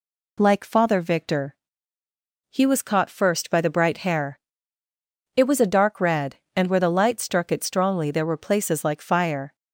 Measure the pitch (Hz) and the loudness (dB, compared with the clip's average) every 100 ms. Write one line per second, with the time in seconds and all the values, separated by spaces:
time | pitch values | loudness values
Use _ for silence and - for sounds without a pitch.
0 | _ _ _ - 202 202 - 226 226 196 | _ _ _ 0 2 2 0 0 2 0
1 | 170 170 - 151 139 _ _ _ _ _ | 0 -4 -2 -4 -4 _ _ _ _ _
2 | _ _ _ _ _ - 269 262 - 202 | _ _ _ _ _ 0 2 2 0 -2
3 | - - 190 165 - 170 165 170 165 - | -2 0 0 0 -2 0 0 0 0 -2
4 | 190 160 143 139 _ _ _ _ _ _ | -4 -2 -4 -10 _ _ _ _ _ _
5 | _ _ _ - 262 277 208 196 208 - | _ _ _ 0 2 2 2 2 2 0
6 | 180 156 139 - _ - 180 185 180 180 | 0 0 -4 -10 _ -4 0 2 2 2
7 | 220 233 - 180 175 156 - 190 190 190 | 0 -2 -2 -2 -2 -4 -2 -2 0 0
8 | 151 156 160 156 - 208 - 156 156 151 | -2 -2 -4 -6 -2 -2 0 -2 -2 -6
9 | - 175 175 143 139 _ _ | -2 -2 0 -4 -10 _ _